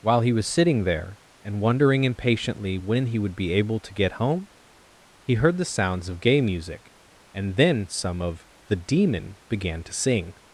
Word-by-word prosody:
While 115 +2 +4
he 120 +1 +3
was 110 -3 0
sitting 170 - +3
there 90 +3 -3 0.2
and 105 -1 -6
wondering 135 +4 +4
impatiently 110 -6 -1
when 115 +8 -1
he 115 -1 -2
would 100 -3 -3
be 90 -4 -3
able 105 +3 +1
to 95 - -16
get 100 -2 0
home, 160 - -1 0.7
he 125 - +1
heard 160 +9 +3
the 180 - -1
sounds 90 - -2
of 90 -1 -9
gay 135 +4 +5
music, 90 -8 -5 0.4
and 95 -1 -5
then 135 - +4
some 90 0 -4
of 85 -1 -7 0.2
the 105 - 0
demon 140 - 0
began 90 -7 -4
to 95 - -16
sing. 100 -8 0
105 Hz, 180 wpm, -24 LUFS, 95-125 Hz, 0.7 s, gay